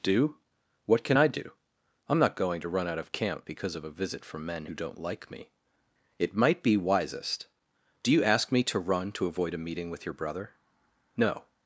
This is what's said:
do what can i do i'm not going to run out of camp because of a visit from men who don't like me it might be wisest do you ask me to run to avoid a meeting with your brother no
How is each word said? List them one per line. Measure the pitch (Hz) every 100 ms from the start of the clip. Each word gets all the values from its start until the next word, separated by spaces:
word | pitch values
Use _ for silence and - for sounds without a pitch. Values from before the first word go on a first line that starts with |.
do | - 98 151 - _ _ _ _
what | - 113
can | -
i | 135 151
do | - - _ _ _ _ _ -
i'm | 160
not | 127 -
going | 92 85
to | 82
run | 92 87
out | 82
of | 80
camp | - 107 82
because | - 76 95
of | 80
a | 78
visit | 76 95 -
from | - 117
men | 82 85
who | 78
don't | 82 82 -
like | 85 95 -
me | - - _ _ _ _ _ _ _
it | 85
might | 98 127 175
be | 120 104
wisest | 90 95 76 67 - - - _ _ _ _ _
do | 117
you | 156
ask | 113 113 -
me | 127
to | 123 101
run | 87 92 95
to | - 90
avoid | 85 85
a | 82
meeting | 82 82 85
with | 85
your | -
brother | 73 78 82 104 _ _ _ _ _ _ -
no | 110 - _ _